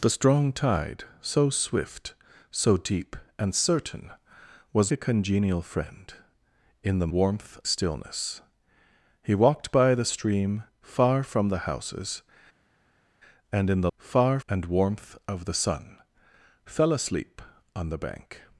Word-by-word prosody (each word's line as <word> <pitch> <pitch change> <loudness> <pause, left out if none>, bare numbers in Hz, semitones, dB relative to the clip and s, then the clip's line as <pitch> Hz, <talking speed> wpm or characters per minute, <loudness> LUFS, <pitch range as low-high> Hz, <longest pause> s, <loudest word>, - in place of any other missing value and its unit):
The 115 - +5
strong 135 +4 +4
tide, 110 - -1 0.2
so 145 -1 +2
swift, - - -2 0.4
so - - +4
deep, - - -4 0.2
and 100 -3 -2
certain, 165 - +1 0.6
was 105 +4 +3
a 150 - +1
congenial 100 -7 +1
friend, - - -8 0.7
in 95 -1 +1
the 85 -2 0
warmth 95 +5 -1
stillness. - - -2 0.8
He 105 - 0
walked 120 +9 +4
by 130 -1 +6
the 120 - 0
stream, 100 -1 0 0.2
far 130 +1 +3
from 105 -6 0
the 95 -4 -2
houses, - - -6 1.3
and 100 -2 +1
in 95 -1 +3
the 90 -1 +1
far 130 +1 +3
and 95 -3 -2
warmth 95 +4 -1
of 95 -4 -6
the - - -5
sun - - -2 0.6
fell 155 0 +2
asleep 140 - -4 0.3
on 80 -2 -6
the 80 - -5
bank. - - -11
105 Hz, 130 wpm, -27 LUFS, 95-130 Hz, 1.3 s, by